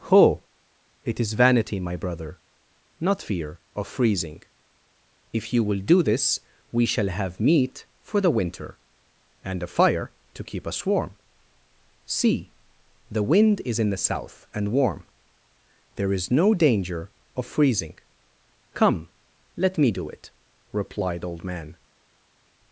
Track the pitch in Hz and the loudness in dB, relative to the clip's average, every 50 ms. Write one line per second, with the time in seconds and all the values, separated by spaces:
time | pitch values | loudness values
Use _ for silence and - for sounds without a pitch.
0 | - - 180 202 170 104 78 - _ _ _ _ _ _ _ _ _ _ _ _ | 2 6 6 8 8 6 4 0 _ _ _ _ _ _ _ _ _ _ _ _
1 | _ 120 110 - 117 104 107 107 123 127 127 120 107 - 107 95 90 87 90 85 | _ -6 -2 -2 -2 -2 2 4 4 4 6 4 2 0 -4 -4 -4 -4 -6 -4
2 | 95 90 85 80 80 78 85 _ _ _ _ _ _ _ _ _ _ _ _ _ | -4 -6 -6 -6 -8 -12 -12 _ _ _ _ _ _ _ _ _ _ _ _ _
3 | 160 185 202 - - - 101 87 78 76 80 - _ _ _ 107 101 - - - | -2 -2 -2 -2 -2 -4 -4 -4 -4 -6 -10 -14 _ _ _ -8 -8 -6 -2 0
4 | 123 113 104 90 87 78 78 92 - _ _ _ _ _ _ _ _ _ _ _ | 2 2 2 0 -4 -8 -10 -14 -20 _ _ _ _ _ _ _ _ _ _ _
5 | _ _ _ _ _ _ - 117 - - - 120 107 101 101 98 95 107 170 190 | _ _ _ _ _ _ -6 -6 -4 -2 -2 0 0 0 -2 -2 4 4 4 4
6 | 156 107 110 123 - - - - _ _ _ _ _ _ - 120 120 110 - - | 4 2 0 0 0 -2 -4 -4 _ _ _ _ _ _ 0 0 0 0 0 -2
7 | 104 95 85 101 101 92 90 - 104 135 175 151 127 127 _ - - _ _ _ | -2 -2 -2 -4 -6 -6 -4 0 2 4 4 4 2 0 _ -16 -20 _ _ _
8 | _ - - 202 185 175 127 110 92 87 - - 78 - - _ _ _ _ _ | _ -4 -2 0 2 2 2 2 -2 -2 -4 -8 -14 -14 -16 _ _ _ _ _
9 | _ _ _ _ _ _ _ _ - 95 92 90 87 85 - - 185 170 95 82 | _ _ _ _ _ _ _ _ -8 -6 -6 -6 -6 -4 0 2 2 2 2 -2
10 | 101 - _ _ _ _ _ - - - - 90 - 82 - - - 190 208 165 | -4 -8 _ _ _ _ _ -14 -12 -8 -10 -8 -8 -6 -8 -6 -2 -2 -2 -2
11 | 87 85 98 _ _ _ _ _ _ _ _ _ _ _ _ _ _ _ _ _ | -2 -4 -10 _ _ _ _ _ _ _ _ _ _ _ _ _ _ _ _ _
12 | _ - - - - 233 160 90 87 - _ _ _ _ _ _ _ _ _ _ | _ -8 -6 0 0 0 0 0 -4 -10 _ _ _ _ _ _ _ _ _ _
13 | _ _ 107 107 104 107 156 202 220 220 208 - - 127 113 107 110 104 101 - | _ _ -4 -2 0 2 4 4 6 4 4 0 -2 -4 -2 0 0 0 0 -2
14 | - - 95 78 60 - - - - _ - 107 101 101 107 139 139 104 76 - | -2 -4 -4 -4 -6 -12 -18 -20 -20 _ -6 -4 -2 0 0 0 0 0 -2 -6
15 | - _ _ _ _ _ _ _ _ _ _ _ _ _ _ _ _ _ _ - | -12 _ _ _ _ _ _ _ _ _ _ _ _ _ _ _ _ _ _ -4
16 | 101 95 98 95 87 - 123 143 180 214 220 165 165 143 117 101 92 87 87 82 | -2 0 0 -2 0 0 2 2 4 2 4 4 4 4 4 2 0 -4 -6 -8
17 | 82 - _ _ _ _ _ - 123 - - - 147 139 117 95 90 78 - - | -8 -10 _ _ _ _ _ -8 -8 -4 2 2 2 4 2 0 -4 -8 -14 -20
18 | _ _ _ _ _ _ _ _ _ _ _ _ _ _ _ - 226 196 - 82 | _ _ _ _ _ _ _ _ _ _ _ _ _ _ _ 2 2 2 2 0
19 | 78 _ _ _ _ _ _ _ _ _ _ - 180 185 185 - 147 120 92 92 | -6 _ _ _ _ _ _ _ _ _ _ -2 -2 0 2 2 2 2 2 -2
20 | 82 76 - - - - _ _ _ _ _ _ _ _ - 107 98 - - 107 | -6 -8 -10 -14 -20 -20 _ _ _ _ _ _ _ _ -4 -4 -4 -4 -4 -4
21 | 95 92 87 87 87 90 85 82 87 92 90 85 78 78 82 _ _ _ _ _ | -2 -2 -2 -4 -6 -6 -8 -6 -6 -6 -6 -6 -8 -12 -16 _ _ _ _ _
22 | _ _ _ _ _ _ _ _ _ _ _ _ _ _ | _ _ _ _ _ _ _ _ _ _ _ _ _ _